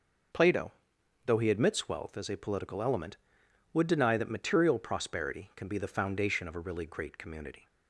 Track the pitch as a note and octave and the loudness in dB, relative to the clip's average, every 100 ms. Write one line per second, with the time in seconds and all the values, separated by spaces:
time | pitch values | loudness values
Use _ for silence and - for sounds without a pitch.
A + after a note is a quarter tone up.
0 | _ _ _ - F3 G#2 - _ _ _ | _ _ _ 4 6 6 -4 _ _ _
1 | _ _ - A2+ A2 G2+ D#3+ - - D#2 | _ _ 2 4 4 4 4 2 -6 -8
2 | E2 - G2 G2+ - G2 F#2 F#2+ B2 A2+ | -8 -10 -8 -6 -2 -4 -4 -4 -2 -2
3 | E2 - _ _ _ _ _ D#3 E3 D#3+ | -4 -14 _ _ _ _ _ -2 2 4
4 | A#2+ A2+ A2+ A2 - G3 E3+ A#2 - F#2+ | 4 4 0 -4 0 4 4 2 -2 -4
5 | - F2+ C#2+ E2 F#2+ - F#2+ G2+ G2 - | -4 -4 -4 -6 -12 -12 -6 -6 -4 -2
6 | G2 G2 G#2 - E2+ E2+ F2 E2+ E2 - | -2 0 0 -2 -4 -8 -6 -8 -8 -8
7 | D2+ - E2 D#2 C#2+ - _ _ | -10 -10 -12 -10 -12 -14 _ _